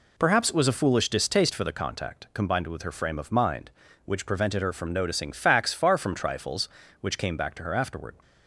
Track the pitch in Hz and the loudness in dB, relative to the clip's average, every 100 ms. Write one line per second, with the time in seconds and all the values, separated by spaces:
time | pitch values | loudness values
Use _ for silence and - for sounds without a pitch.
0 | _ _ 165 214 - 170 135 - 147 120 | _ _ 4 4 4 4 2 4 4 4
1 | - 107 - 202 175 - 85 - 69 60 | 4 0 2 2 2 0 -4 -2 -6 -4
2 | 64 - - - 95 90 82 82 85 - | -10 -10 -12 -4 0 0 -2 -6 -8 -4
3 | 82 76 73 117 107 64 - _ - _ | -4 -4 0 2 2 -2 -10 _ -20 _
4 | - 98 - 95 104 98 95 - 85 87 | -4 -4 -2 0 0 0 -2 -4 -4 -2
5 | 90 - 73 - 175 123 - - 165 190 | -2 -2 -6 0 4 4 2 0 2 2
6 | 101 85 - 67 67 67 - - - _ | 0 -2 -4 -4 -6 -6 -6 -8 -20 _
7 | 101 - 95 80 73 - 85 101 131 78 | -4 -2 -2 -2 -4 -6 -4 -2 -2 -6
8 | 62 - _ _ | -12 -16 _ _